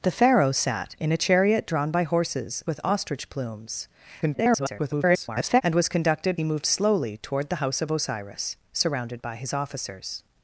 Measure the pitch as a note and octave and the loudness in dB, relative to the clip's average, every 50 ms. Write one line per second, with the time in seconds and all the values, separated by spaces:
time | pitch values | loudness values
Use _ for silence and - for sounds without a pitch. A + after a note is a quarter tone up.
0 | - F#3 - - - C4 C4 G#3 C#3+ C3+ C3 - - - A2+ G2 F2+ - - _ | 0 -2 4 4 6 6 8 6 6 4 2 0 -2 -2 -2 -4 -6 -8 -8 _
1 | - D#3 D#3+ E3 - - F#3 F3+ G3 G3+ A3 G#3+ - - E3 D3 C#3+ D#3 D#3 F3 | 0 0 0 0 4 4 4 6 6 4 4 2 0 -2 -2 0 0 2 0 0
2 | F3 C#3+ E3+ E3+ E3+ - - C3 A2 G2 - - - - D3+ - - E3+ G3+ G3 | 0 2 2 0 0 0 -2 -6 -6 -6 -10 -6 -4 -4 -4 -2 -2 -2 -2 -2
3 | - - D3 B2 - _ - C#3+ B2+ A2+ A2 G#2+ A2+ A2 - - - _ _ _ | -2 -4 -6 -6 -6 _ -6 -6 -4 -4 -6 -10 -12 -10 -10 -10 -12 _ _ _
4 | - - - - - D#3 C#3 - A3+ B3 A#3 - C#3 C3 G#2 - D3+ C3+ D3 D3 | -20 -20 -6 -2 -2 0 0 2 2 2 4 2 0 -4 -2 -4 -4 -2 0 2
5 | C#3+ F3+ F3+ - - - A2 A2+ - - - B3+ - E3+ D#3 E3+ E3 - - F3 | 4 4 4 4 2 -4 -4 -2 0 4 2 4 4 4 2 2 2 2 0 2
6 | D#3 D#3+ D#3 - - F#3+ F3+ E3+ D#3 D#3 D#3 D3+ - - - - G3 G#3+ G#3+ F3+ | 2 2 0 2 0 -2 0 0 0 0 -2 0 0 -2 0 2 2 2 2 2
7 | C3+ A2 G#2 A2 - - C#3 C#3 C#3 - F3+ D3 C#3+ C3 - - E3 D3 D#3 D3+ | 0 -2 -6 -10 -8 -4 -2 -2 -2 -2 -2 -2 -2 -2 -2 -2 -2 0 0 -2
8 | - - A#2+ G#2+ G2+ G2+ G#2+ - - - - _ _ _ _ - - E3 C#3+ B2+ | 0 -4 -4 -6 -8 -10 -10 -8 -8 -8 -8 _ _ _ _ -4 -4 -2 -2 -6
9 | A#2+ A#2 A#2+ A#2+ - A#2+ A2+ A2+ C3 B2 - C#3+ C#3+ C#3 - B2+ - - G2 F#2+ | -4 -6 -8 -8 -8 -8 -8 -8 -6 -4 -4 -4 -4 -4 -8 -10 -10 -10 -12 -12
10 | - - - - _ _ _ _ | -12 -12 -12 -12 _ _ _ _